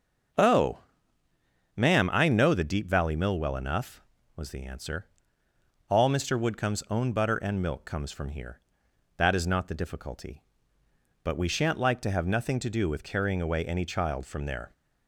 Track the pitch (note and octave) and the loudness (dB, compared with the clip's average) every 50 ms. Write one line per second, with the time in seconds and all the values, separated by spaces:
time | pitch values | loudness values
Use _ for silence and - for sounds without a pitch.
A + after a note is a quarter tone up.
0 | _ _ _ _ _ _ _ - F#3+ A#3 A#3+ C3 D#2 B1 - - _ _ _ _ | _ _ _ _ _ _ _ 4 6 6 6 6 4 2 -2 -8 _ _ _ _
1 | _ _ _ _ _ _ _ _ _ _ _ _ _ _ _ - A2 D3+ F#3 C#3 | _ _ _ _ _ _ _ _ _ _ _ _ _ _ _ 2 2 4 4 4
2 | F#2 F2 - G#2+ D#3 E3 B2 G#2 B2+ E3+ D#3+ F2+ D#2+ D2 F2 G#2 G#2+ F2+ G2 F#2 | 4 2 2 2 4 4 4 6 6 4 4 2 0 0 -2 -4 -2 0 0 2
3 | E2+ D#2+ D#2 D#2 F2+ G2+ G2 E2 D#2 C#2 C2+ C2 B1+ C2+ D2+ G#2 B2 - - - | 2 2 0 0 0 0 0 0 -2 -2 -4 -4 -4 -2 -4 -4 -4 -6 -16 -20
4 | _ _ _ _ _ _ _ - D#2 C#2+ - C2+ C2 C2 C2 - - - D2+ E2+ | _ _ _ _ _ _ _ -12 -10 -10 -10 -10 -10 -10 -12 -12 -8 -6 -6 -8
5 | - _ _ _ _ _ _ _ _ _ _ _ _ _ _ _ _ _ G2+ G#2+ | -8 _ _ _ _ _ _ _ _ _ _ _ _ _ _ _ _ _ 4 4
6 | B2 C3+ C#3 C#3 - - C3+ A#2+ A2+ A#2 G#2 - - G#2 G#2 - - - G#2 A2+ | 4 4 2 0 0 -2 -2 0 0 -2 -2 0 -2 -2 -2 -2 -2 -2 -2 0
7 | B2 B2+ G#2 A2 G#2+ G#2+ A2+ - - G2+ G2+ F#2+ F2+ E2 C#2+ - _ - - D#2 | 0 0 0 0 0 0 0 -2 -2 -2 -2 0 0 -2 -2 -4 _ -8 -6 -6
8 | C#2+ C#2 - - D2 C#2 C#2+ C#2+ B1 B1 A#1+ _ _ _ _ _ _ _ _ _ | -6 -6 -8 -8 -8 -8 -8 -8 -10 -12 -14 _ _ _ _ _ _ _ _ _
9 | _ _ _ - E2+ F2+ F#2+ F#2 E2 F2+ F#2 F#2 F2 - D#2+ D2 F2 - - - | _ _ _ 2 4 4 4 4 2 2 2 0 0 -2 -4 -6 -4 -6 -6 -10
10 | - D2 B1 - - B1+ - - _ _ _ _ _ _ _ _ _ _ _ _ | -8 -10 -10 -10 -12 -14 -14 -16 _ _ _ _ _ _ _ _ _ _ _ _
11 | _ _ _ _ _ E2+ C#2+ D2+ F2+ E2+ - - D3 D#3+ - - B2 B2+ B2 - | _ _ _ _ _ -4 -2 0 0 -2 0 0 0 0 0 2 0 0 0 0
12 | - G#2+ G2+ F#2 E2 F2+ G2+ A#2 - - C3+ B2 - A#2+ G#2 A2+ G#2 E2 D2 C#2 | -2 -2 -2 0 0 2 0 0 0 -2 -4 -2 -2 -2 -2 0 0 0 -2 -4
13 | - - - G2+ G2 G2+ F#2+ F2+ E2+ D#2+ E2 D#2+ E2 E2 F2 F2+ F2+ E2+ - F#2+ | -6 -6 -4 -2 0 0 0 0 0 0 0 -2 -2 -2 -2 -2 -2 -2 -2 -2
14 | F2 D#2+ C#2+ C2+ C2+ - - D#2+ C#2+ C#2+ C2 A#1+ A#1 - _ _ _ _ _ _ | -2 -2 -2 -4 -8 -8 -8 -6 -4 -4 -6 -6 -8 -12 _ _ _ _ _ _
15 | _ | _